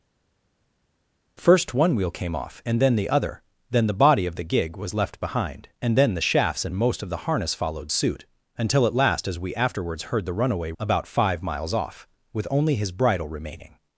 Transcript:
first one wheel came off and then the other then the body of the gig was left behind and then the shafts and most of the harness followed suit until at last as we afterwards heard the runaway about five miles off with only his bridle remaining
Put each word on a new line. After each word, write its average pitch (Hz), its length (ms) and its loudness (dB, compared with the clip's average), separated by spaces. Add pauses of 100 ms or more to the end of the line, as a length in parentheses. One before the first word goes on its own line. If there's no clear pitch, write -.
(1400)
first - 340 4
one 151 220 4
wheel 95 160 0
came 85 240 -6
off - 320 -8
and 117 160 2
then 131 140 6
the 101 120 0
other 131 340 -2 (280)
then 117 160 4
the 104 80 0
body 120 320 4
of 85 80 -4
the - 80 -6
gig 85 340 -2
was 95 160 -8
left 104 280 -2
behind 87 480 -6 (120)
and 117 160 2
then 127 180 4
the 85 120 -2
shafts 104 380 0
and 92 120 -4
most 117 240 0
of 95 100 -8
the - 180 -4
harness 147 260 -2
followed 78 380 -4
suit - 340 -2 (320)
until 120 300 2
at 101 80 0
last 120 340 0
as 85 100 -4
we 90 160 -6
afterwards 87 500 -4
heard 107 200 -4
the 90 80 -4
runaway 90 460 -2
about 104 300 -2
five 95 340 0
miles 82 320 -4
off - 320 -6 (260)
with 107 200 -4
only 147 240 2
his 104 160 -2
bridle 92 360 0
remaining 78 520 -10 (180)